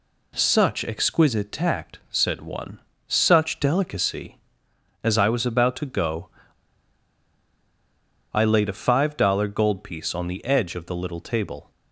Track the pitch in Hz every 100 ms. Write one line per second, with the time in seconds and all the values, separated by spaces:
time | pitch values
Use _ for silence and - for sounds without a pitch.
0 | _ _ _ - - 220 170 - - 107
1 | - - 151 113 101 - 170 87 - -
2 | _ - - 82 80 - - 107 _ _
3 | _ - - 165 156 - 139 175 185 92
4 | - 76 85 - _ _ _ _ _ _
5 | 117 107 101 117 123 117 123 - 139 110
6 | 82 80 92 _ _ _ _ _ _ _
7 | _ _ _ _ _ _ _ _ _ _
8 | _ _ _ - 110 110 101 - - 123
9 | 147 147 101 98 104 101 107 95 - 80
10 | - 87 87 90 - 139 90 90 82 87
11 | 90 85 - 117 85 71 - _ _